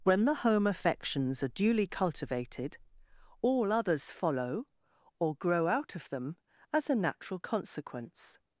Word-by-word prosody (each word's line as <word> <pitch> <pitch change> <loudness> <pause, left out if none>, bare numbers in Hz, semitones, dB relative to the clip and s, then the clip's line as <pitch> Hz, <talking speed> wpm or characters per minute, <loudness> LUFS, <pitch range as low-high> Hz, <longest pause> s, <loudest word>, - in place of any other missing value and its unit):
When 190 +3 +6
the 295 +2 +2
home 215 -3 +5
affections 145 -9 +1
are 135 - -2
duly 215 +1 +3
cultivated 135 -8 -3 0.7
all 240 -4 +3
others 180 -10 +2
follow 145 - -2 0.5
or 160 -2 +1
grow 170 +2 +2
out 275 - +1
of 175 - -10
them 135 +5 -6 0.4
as 310 0 +2
a 280 - +4
natural 185 -2 -2
consequence. 150 - -4
175 Hz, 135 wpm, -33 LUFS, 140-215 Hz, 0.7 s, When